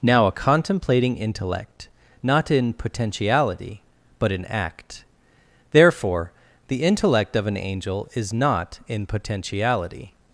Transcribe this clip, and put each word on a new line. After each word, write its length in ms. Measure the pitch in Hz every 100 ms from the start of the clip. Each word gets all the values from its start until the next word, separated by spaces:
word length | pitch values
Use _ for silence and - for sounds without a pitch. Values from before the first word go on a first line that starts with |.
Now 260 | 120 123 101
a 40 |
contemplating 880 | - - 151 160 196 - 127 127 113
intellect 720 | 107 104 95 92 107 _ - _ _ _
not 300 | 127 147 156
in 220 | 143 120
potentiality, 1080 | 110 113 - 113 - 104 135 127 90 - 104 _ _ _ _
but 140 | 110
in 140 | 95 -
act. 600 | 107 82 - - - _ _ _ _ _ _ _
Therefore 600 | 147 170 - 101 87 87 _ _ _ -
the 160 | 127
intellect 520 | 160 208 202 113 101 113
of 120 | 104
an 100 | 98
angel 500 | 92 95 98 95 -
is 180 | 123 104
not 480 | 113 143 98 85 - -
in 180 | 110 98
potentiality. 1080 | 107 - 101 - 101 113 117 85 - 131 _ _